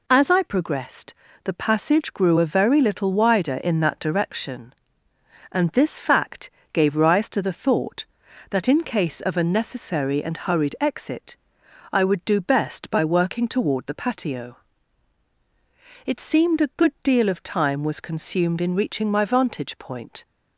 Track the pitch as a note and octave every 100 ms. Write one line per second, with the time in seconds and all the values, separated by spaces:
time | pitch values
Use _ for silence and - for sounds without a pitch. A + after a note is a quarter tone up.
0 | _ B3+ C#4+ F#4 - F#3+ E3+ C#3 C3 -
1 | - - _ _ - F#3 - A3 - D4+
2 | - - F3+ E3 E3 F#3+ G#3+ D4 B3 G3+
3 | G3 F#3+ A3+ A3+ D#3 C3 F3 D#3+ D#3 -
4 | D#3 F3 - - - B2 A#2 _ _ _
5 | _ _ _ - - F#3 E3+ - D4+ -
6 | - D#3+ - - - _ _ - D3+ D3+
7 | D#3+ F#3 G#3+ G3+ F#3 - C4+ F#3 - -
8 | - _ _ - - G3 G#3+ D4 - A3+
9 | E3+ - - F3 E3+ F#3+ A3+ A#3+ - D#3+
10 | C3+ C#3+ D#3 D#3+ - E3+ C#3+ - D4 -
11 | - B2+ - - _ _ _ - - G3
12 | F#3+ G3 - G#3 F#3 B3+ C3+ - - E3
13 | D#3 F3 F3+ - A#3 C4 F3 C3 - -
14 | - - D#3 B2+ B2 A#2+ _ _ _ _
15 | _ _ _ _ _ _ _ _ - -
16 | - B3+ - D#4 E4+ D#4+ D4 - E4 _
17 | - B3 G#3 F3+ - F#3 C#3+ C#3 D3+ D3+
18 | - D#3+ - F#3 E3+ E3+ F3+ F3+ G#3+ -
19 | G#3+ G3+ G3+ B3 B3+ - C#3 - - B2+
20 | A#2 - _ _ _